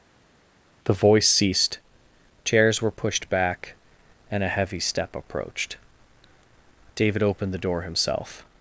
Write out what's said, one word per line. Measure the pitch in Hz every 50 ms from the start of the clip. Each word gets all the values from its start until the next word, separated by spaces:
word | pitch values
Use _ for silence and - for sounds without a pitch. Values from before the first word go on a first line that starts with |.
| _ _ _ _ _ _ _ _ _ _ _ _ _ _ _ _ _
The | - 104
voice | - - 104 107 107 - -
ceased, | - - 104 95 92 - - - - - _ _ _ _ _ _ _ _ _ _ _ _
chairs | _ - - 110 110 113 107 -
were | 113 107
pushed | - - - 107 - - - -
back, | 98 92 92 90 87 - - - - _ _ _ - _ _ - - _ _ -
and | 104 101
a | 98 90
heavy | - 101 98 95 95 87
step | - - - - 87 - -
approached. | 71 - _ - 69 50 50 - - - - - - - _ _ _ _ _ _ _ - _ - _ _ _ _ _ _ _ _ _ - - _
David | - 110 107 101 107
opened | 104 104 95 - 101 95 92
the | 87
door | - 95 87 85
himself. | 85 87 85 - - - - - - - - - - _ _ _